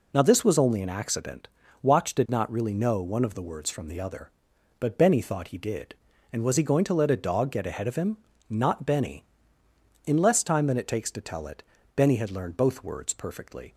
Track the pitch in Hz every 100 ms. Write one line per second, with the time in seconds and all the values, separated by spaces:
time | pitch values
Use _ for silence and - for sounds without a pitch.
0 | _ 139 135 247 208 156 131 107 95 95
1 | 104 - - 60 - _ _ _ 127 151
2 | - - 117 120 107 110 113 101 120 104
3 | 90 110 120 95 87 80 76 - 80 85
4 | 95 - - _ _ _ _ _ 123 -
5 | 175 139 - 95 87 92 107 92 - -
6 | _ _ _ 117 117 131 147 147 202 170
7 | 147 113 92 92 131 110 90 - 104 156
8 | 190 220 _ _ _ 110 131 - 139 143
9 | 92 71 _ _ _ _ _ _ _ _
10 | - 151 196 240 - 156 147 123 - 117
11 | - 104 - 87 76 73 _ _ _ -
12 | 143 120 110 92 90 85 127 - 90 71
13 | - - - - - 65 62